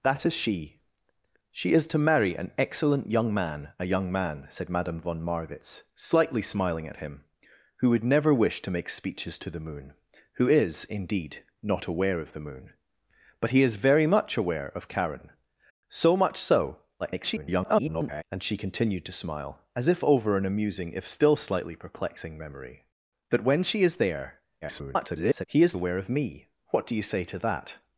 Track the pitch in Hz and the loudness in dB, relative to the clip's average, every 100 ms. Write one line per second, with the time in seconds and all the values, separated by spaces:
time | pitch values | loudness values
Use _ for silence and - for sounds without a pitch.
0 | 131 139 170 - - 92 76 _ _ _ | 0 0 0 0 0 -2 -6 _ _ _
1 | _ _ _ _ _ - - 160 156 151 | _ _ _ _ _ -6 2 2 4 2
2 | 147 151 98 85 90 - 135 - 147 139 | 4 4 2 0 -6 -2 0 2 2 0
3 | - 113 113 104 85 73 73 - 92 95 | 2 0 2 0 -2 -4 -10 -6 0 0
4 | 92 95 87 73 - - 90 87 87 82 | 0 -2 -2 -6 -8 -8 -2 -2 -2 -4
5 | 85 82 85 85 78 73 - - - - | -6 -4 -4 -4 -6 -8 -6 -6 -8 -4
6 | - 165 160 120 - 104 92 82 78 - | 2 2 2 0 0 0 0 -2 -6 -10
7 | 76 71 _ _ - _ _ _ 123 117 | -10 -12 _ _ -20 _ _ _ 2 2
8 | 117 147 151 135 98 - - 90 - - | 4 4 4 4 4 2 -4 -4 -2 -2
9 | 98 - 82 - - 80 80 73 69 - | -2 -6 -4 -4 -6 -8 -10 -12 -14 -20
10 | _ - _ - 123 151 95 78 - 101 | _ -20 _ 0 4 4 4 -2 -4 -6
11 | 90 98 78 - _ _ 104 90 - 85 | -2 -4 -4 -12 _ _ -2 -2 -2 0
12 | 95 87 73 78 76 65 - _ _ _ | 0 0 -6 -10 -12 -14 -18 _ _ _
13 | _ _ _ _ - 131 135 104 131 151 | _ _ _ _ 2 4 4 4 4 6
14 | 156 202 - - 87 80 69 90 - - | 6 2 2 -2 0 -2 -4 -8 -6 -2
15 | 85 69 - _ _ _ _ _ _ - | -2 -4 -14 _ _ _ _ _ _ 2
16 | 165 185 185 - - 131 71 71 _ _ | 4 4 2 0 2 2 2 -6 _ _
17 | 90 - - 226 76 90 95 220 139 80 | -6 -4 -4 -4 -2 -2 2 2 2 -4
18 | - 76 - 95 - 104 98 - 113 92 | -4 -8 -8 -4 -2 -2 -4 0 0 -2
19 | 82 - 85 76 69 - _ 120 127 175 | -4 -6 -4 -8 -10 -14 _ 0 2 2
20 | 139 135 107 98 98 101 107 95 85 92 | 4 4 4 0 0 -2 -2 -4 -6 -6
21 | - - 151 147 - 95 85 82 82 - | -6 2 4 4 0 -2 -4 -12 -16 -8
22 | - - 82 78 78 69 64 - _ _ | -6 -6 -10 -10 -12 -12 -14 -18 _ _
23 | _ _ _ 120 117 147 185 214 180 - | _ _ _ 2 4 4 2 4 4 4
24 | 98 76 67 - _ _ 78 - 143 160 | 0 0 -10 -16 _ _ -8 -6 -4 -4
25 | - 82 214 - - 143 175 92 87 90 | -4 -2 0 0 0 4 4 4 -2 -2
26 | 95 135 120 67 _ _ _ - - 113 | -2 -2 -2 -8 _ _ _ -2 0 -2
27 | - 101 87 92 113 78 - - _ | 0 -2 -2 -4 -4 -4 -8 -14 _